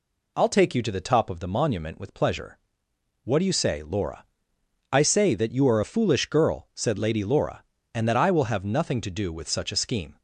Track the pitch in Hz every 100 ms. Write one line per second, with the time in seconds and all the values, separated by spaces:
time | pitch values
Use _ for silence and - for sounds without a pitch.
0 | _ _ _ - 170 208 175 127 117 95
1 | - 123 - 85 90 104 156 95 78 -
2 | - - 135 87 60 - _ _ _ _
3 | _ _ - 147 190 - 107 76 76 101
4 | 78 - _ _ _ _ _ _ _ 135
5 | 151 202 202 98 113 123 139 110 101 226
6 | 214 123 - 147 143 67 - - - 104
7 | 110 110 98 143 73 - _ _ _ 117
8 | 113 117 175 170 113 104 98 123 170 127
9 | 98 90 95 80 78 - - 101 - 117
10 | 71 -